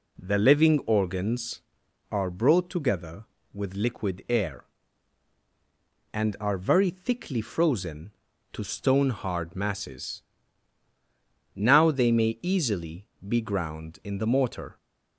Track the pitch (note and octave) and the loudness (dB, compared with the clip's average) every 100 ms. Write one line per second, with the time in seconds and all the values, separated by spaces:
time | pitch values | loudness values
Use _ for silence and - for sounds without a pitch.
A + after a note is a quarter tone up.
0 | _ - F#2 G2+ A2+ D3 D#3 D3+ - G#2+ | _ -16 -2 2 6 6 6 2 2 2
1 | F#2 F#2 G2+ B2 - - _ _ _ _ | 2 -2 -2 -2 -6 -12 _ _ _ _
2 | _ G2+ F#2 F2+ A#2+ F3 F3+ F3+ C3+ F#2 | _ -4 -2 0 4 4 2 -2 -2 -2
3 | E2+ F2+ A2 _ _ G2 G2 F#2+ A#2 - | -6 -14 -16 _ _ -8 -6 -2 -2 -2
4 | G2+ F2+ - A#2+ E2+ C2 _ _ _ _ | -4 -4 -2 0 0 -6 _ _ _ _
5 | _ _ _ _ _ _ _ _ _ _ | _ _ _ _ _ _ _ _ _ _
6 | _ G#2+ A2 G2 G#2 F#2+ G2 F3 G3 F3+ | _ -2 -2 -2 -2 -2 2 2 2 -2
7 | - B3 - B2 - - E3+ A2+ F2+ D2+ | -4 -4 -4 -4 -4 0 0 0 -4 -8
8 | F#2 _ _ _ _ - A#2 - C#3 C#3 | -14 _ _ _ _ -10 -8 -2 2 2
9 | C#3 A2 G2 F2 E2 E2 G#2 G2 - C2 | 2 -2 -4 -4 -4 -4 -4 -4 -10 -12
10 | - - _ _ _ _ _ _ _ _ | -14 -14 _ _ _ _ _ _ _ _
11 | _ _ _ _ _ G2 A2 C#3+ E3 C3 | _ _ _ _ _ -2 4 6 6 4
12 | A#2+ A#2 A2+ A2+ F3 F#3+ C3 F#2+ E2 F2 | 4 4 2 0 -2 0 0 -2 -4 -10
13 | - _ G2+ A#2 A2 F#2+ D#2+ D#2 D#2+ - | -16 _ -2 -2 0 -2 -2 -6 -10 -12
14 | G2+ G2 A2 C3+ B2+ - C#2 - _ _ | -8 -4 0 2 0 -4 -12 -14 _ _
15 | _ | _